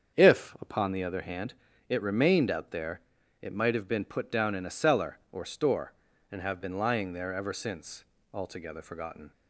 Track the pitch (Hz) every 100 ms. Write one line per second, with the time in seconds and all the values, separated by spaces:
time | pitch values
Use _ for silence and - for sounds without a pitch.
0 | _ - 185 123 - - - - 98 95
1 | 90 90 92 90 110 - _ _ _ 123
2 | 101 107 151 185 110 80 - 85 80 87
3 | _ _ _ _ 98 101 117 117 95 110
4 | 101 - - 113 107 98 92 - 160 123
5 | 78 - _ - 82 - 151 95 67 _
6 | _ _ _ 101 95 92 92 92 110 117
7 | 92 87 92 92 98 92 113 87 - -
8 | _ _ _ 104 92 92 82 78 - 82
9 | 82 - 73 _